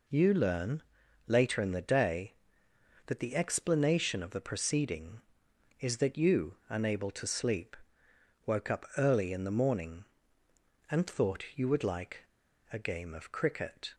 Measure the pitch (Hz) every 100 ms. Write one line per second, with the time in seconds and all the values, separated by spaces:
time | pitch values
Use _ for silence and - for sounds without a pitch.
0 | _ 143 185 196 101 87 92 151 _ _
1 | _ _ - 117 127 - 98 90 87 135
2 | 101 85 101 _ _ _ _ _ _ -
3 | - 127 120 131 170 - - 156 147 165
4 | - 101 87 120 - 104 - 147 143 80
5 | 82 110 _ _ _ _ _ _ 127 117
6 | 139 151 165 151 82 - _ 110 110 104
7 | 101 - - - 123 98 - - - _
8 | _ _ _ _ - 107 - 107 - -
9 | 139 120 92 92 95 107 135 110 82 85
10 | 101 _ _ _ _ _ _ _ - 151
11 | 180 - 104 - - - 127 143 104 87
12 | 90 - _ _ _ _ _ 110 107 85
13 | 87 80 - - 160 - 85 - -